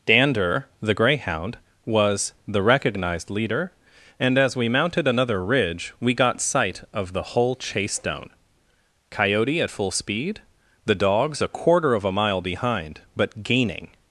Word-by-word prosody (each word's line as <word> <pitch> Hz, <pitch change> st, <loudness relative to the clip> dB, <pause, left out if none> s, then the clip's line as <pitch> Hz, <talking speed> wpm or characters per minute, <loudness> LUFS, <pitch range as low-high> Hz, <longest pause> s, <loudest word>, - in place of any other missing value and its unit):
Dander, 125 Hz, -7 st, +4 dB
the -, -, +1 dB
Greyhound, -, -, 0 dB, 0.3 s
was 105 Hz, -3 st, +1 dB
the 105 Hz, -1 st, -1 dB
recognized 100 Hz, -, +1 dB
leader, 110 Hz, -, -3 dB, 0.5 s
and 130 Hz, 0 st, +2 dB
as 135 Hz, -1 st, +4 dB
we 120 Hz, -2 st, 0 dB
mounted 165 Hz, +5 st, +1 dB
another 120 Hz, -7 st, +1 dB
ridge 85 Hz, -1 st, 0 dB
we 125 Hz, +1 st, +2 dB
got 125 Hz, -1 st, +2 dB
sight -, -, 0 dB
of 95 Hz, -2 st, -6 dB
the 95 Hz, -, -3 dB
whole 120 Hz, +1 st, 0 dB
chase 105 Hz, -4 st, -3 dB
down -, -, -6 dB, 0.8 s
Coyote 110 Hz, +11 st, +1 dB
at -, -, -1 dB
full 100 Hz, -2 st, -4 dB
speed, 115 Hz, -, -3 dB, 0.4 s
the 110 Hz, -2 st, +3 dB
Dogs 100 Hz, +10 st, +1 dB
a -, -, +1 dB
quarter 170 Hz, -1 st, +3 dB
of 100 Hz, -, -1 dB
a 100 Hz, -, +1 dB
mile 100 Hz, -1 st, +1 dB
behind, 90 Hz, -3 st, -4 dB
but 105 Hz, -, -2 dB
gaining. 120 Hz, 0 st, 0 dB
110 Hz, 150 wpm, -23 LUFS, 100-130 Hz, 0.8 s, Dander